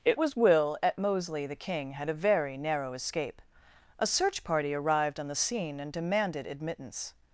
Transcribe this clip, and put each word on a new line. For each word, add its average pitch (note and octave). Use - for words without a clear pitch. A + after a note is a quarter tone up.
It E3
was D4
will D#3
at F3+
Moseley F3+
the C#3
King C#3+
had C#3+
a D#3+
very D#3
narrow C#3+
escape. -
A -
search F#4+
party D3
arrived D3+
on C#3+
the C#3+
scene D#3+
and D3
demanded E3+
admittance. D3